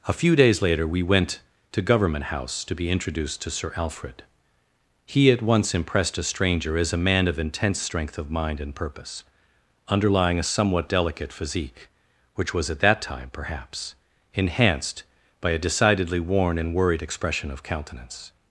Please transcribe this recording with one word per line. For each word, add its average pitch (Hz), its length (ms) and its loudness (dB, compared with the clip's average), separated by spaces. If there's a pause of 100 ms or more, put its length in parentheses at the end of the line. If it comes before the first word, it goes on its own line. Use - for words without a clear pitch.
A - 60 0
few 170 220 4
days 123 280 6
later 82 240 2
we 87 160 0
went 92 380 2 (320)
to 110 80 0
Government 90 440 2
House 67 400 -8
to - 80 -6
be 87 160 -4
introduced 82 540 -4
to - 80 -8
Sir - 240 -6
Alfred; - 480 -8 (800)
he 139 240 6
at 113 140 4
once 107 320 2
impressed 90 420 0
a 87 60 -4
stranger 82 520 0
as 82 160 0
a 87 140 0
man 95 220 4
of 80 100 0
intense 82 420 -2
strength - 380 -6
of 76 140 -8
mind 78 280 -2
and 71 140 -8
purpose, - 500 -10 (680)
underlying 98 500 4
a 82 120 -4
somewhat 92 380 0
delicate 87 420 -2
physique, - 560 -8 (460)
which - 180 -4
was 85 200 -2
at 76 80 -6
that 104 200 6
time, 65 320 -12
perhaps, - 600 -10 (400)
enhanced 92 680 0 (360)
by 87 120 0
a 82 80 0
decidedly 90 600 2
worn 87 380 0
and 82 160 -2
worried 85 300 2
expression 76 480 -6
of 67 100 -12
countenance. - 680 -10 (200)